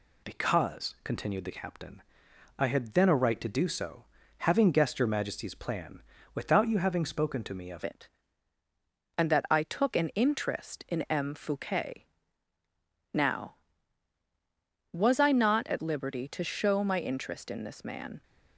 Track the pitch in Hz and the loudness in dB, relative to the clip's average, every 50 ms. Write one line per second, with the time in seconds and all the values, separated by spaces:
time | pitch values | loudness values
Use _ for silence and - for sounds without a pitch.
0 | _ _ _ _ _ - - _ - - - 170 135 92 73 - - - - _ | _ _ _ _ _ -14 -8 _ 0 4 4 4 4 2 -2 -6 -10 -10 -10 _
1 | _ - 117 - - 107 98 95 90 90 - - - 92 _ - - 80 - 101 | _ -6 -6 -4 -4 -4 -4 -4 -4 -6 -10 -8 -12 -12 _ -12 -14 -14 -14 -18
2 | - _ _ _ _ _ - - - - _ - 139 127 131 139 123 113 - 180 | -20 _ _ _ _ _ -20 -20 -20 -20 _ 0 0 2 2 -2 -2 0 2 4
3 | 190 190 156 127 127 120 113 - - 110 101 131 175 170 - - 92 80 73 113 | 6 6 6 4 4 2 2 0 -4 -2 0 0 0 0 -2 -4 -6 -8 -8 -16
4 | - _ _ _ _ _ _ _ - 170 170 214 220 185 135 151 151 - - - | -20 _ _ _ _ _ _ _ 0 2 4 6 6 6 6 4 2 2 2 0
5 | 127 110 107 104 104 104 - - - 95 - - - - 117 92 82 78 - - | 2 2 2 0 0 -2 -4 -6 -8 -8 -8 -6 -6 -6 -6 -6 -8 -12 -16 -18
6 | - - - - - - _ 120 - - 156 190 240 226 226 190 170 190 170 175 | -20 -20 -20 -20 -20 -10 _ -8 0 4 4 4 4 4 0 0 0 0 0 0
7 | 160 - - - 151 151 - 123 110 - 101 92 90 90 87 87 - - - _ | -2 -2 -2 -2 -2 -2 -2 -6 -6 -6 -8 -8 -8 -10 -8 -6 -6 -6 -8 _
8 | - _ _ _ _ _ _ _ _ _ _ _ _ _ _ _ _ _ _ _ | -20 _ _ _ _ _ _ _ _ _ _ _ _ _ _ _ _ _ _ _
9 | _ _ _ - 165 151 156 147 - - 156 156 160 _ - - 277 269 - 170 | _ _ _ 0 2 4 4 2 4 4 2 2 2 _ -2 -2 -2 0 2 0
10 | 170 156 - 202 240 285 294 - - - - - - - - - - _ 170 165 | -2 0 0 0 2 2 0 0 -2 -4 -4 -4 -8 -12 -14 -14 -6 _ -4 -4
11 | - _ 156 147 139 143 139 - - - 147 - - - 196 160 - 85 - - | -2 _ 0 0 0 -2 -6 -8 -4 -4 -4 -4 -4 -4 -4 -4 -4 -6 -12 -16
12 | _ _ _ _ _ _ _ _ _ _ _ _ _ _ _ _ _ _ _ _ | _ _ _ _ _ _ _ _ _ _ _ _ _ _ _ _ _ _ _ _
13 | _ _ - 151 147 135 - - 104 - - _ _ _ _ _ _ _ _ _ | _ _ 0 2 2 2 0 -2 -8 -12 -16 _ _ _ _ _ _ _ _ _
14 | _ _ _ _ _ _ _ _ _ _ _ _ _ _ _ _ _ _ - 165 | _ _ _ _ _ _ _ _ _ _ _ _ _ _ _ _ _ _ -2 2
15 | 196 240 262 - 285 294 285 247 226 208 214 - - - - - - 160 156 143 | 2 2 4 4 4 4 6 4 4 4 4 2 0 -2 -4 -2 -2 -2 -2 -2
16 | 139 139 - 127 127 143 - - 175 - - - - 208 196 196 208 196 190 185 | -2 -4 -4 -4 -6 -6 -6 -6 -6 -6 -4 0 2 2 2 2 0 0 0 -2
17 | - 123 135 135 - - - - - - 101 - 110 - - - - 120 - 64 | -2 -2 -4 -4 -6 -8 -10 -10 -8 -8 -8 -8 -8 -10 -10 -10 -10 -10 -10 -8
18 | 64 - - 156 _ _ _ _ _ _ _ | -10 -12 -12 -16 _ _ _ _ _ _ _